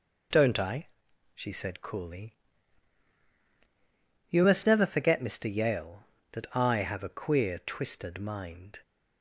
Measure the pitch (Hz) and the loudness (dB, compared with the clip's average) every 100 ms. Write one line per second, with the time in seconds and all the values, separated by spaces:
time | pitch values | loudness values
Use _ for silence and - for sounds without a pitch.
0 | _ _ _ 156 135 110 95 127 - _ | _ _ _ 6 6 4 -2 -4 -10 _
1 | _ _ _ - - 92 98 87 - 104 | _ _ _ -12 -10 -6 -6 -8 -8 -8
2 | 87 87 110 _ _ _ _ _ _ _ | -8 -10 -14 _ _ _ _ _ _ _
3 | _ _ _ _ _ _ _ _ _ _ | _ _ _ _ _ _ _ _ _ _
4 | _ _ _ 170 185 190 220 220 190 156 | _ _ _ 4 6 6 4 4 4 2
5 | 147 165 117 - 113 101 110 98 80 92 | 2 2 -2 -4 -2 0 0 -2 -6 -18
6 | _ _ _ - - 127 123 113 92 101 | _ _ _ -12 -6 0 2 2 -2 -6
7 | 95 - - 147 101 85 - - 139 - | -8 -8 0 2 2 -4 -10 -8 -8 -6
8 | 92 92 104 104 90 85 92 - _ _ | -10 -8 -8 -6 -8 -12 -18 -20 _ _
9 | _ _ | _ _